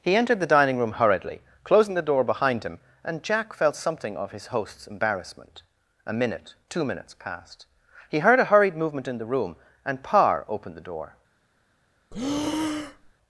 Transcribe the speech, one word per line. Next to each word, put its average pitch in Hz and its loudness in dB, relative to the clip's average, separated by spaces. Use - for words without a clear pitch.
He 180 2
entered 233 2
the 170 -2
dining 139 4
room 113 0
hurriedly, 104 0
closing 202 4
the 180 -2
door 143 0
behind 120 0
him, 85 -10
and 165 -8
Jack 214 -4
felt 151 0
something 127 -6
of 95 -8
his 104 -14
host's - -6
embarrassment. 98 -6
A 107 -6
minute, 113 -4
two 175 -4
minutes 107 -8
passed. - -16
He 156 -2
heard 226 6
a 220 2
hurried 202 4
movement 147 -4
in 123 -6
the 110 -8
room, 110 -4
and 135 -6
Parr 120 4
opened 101 -8
the 82 -16
door. 82 -12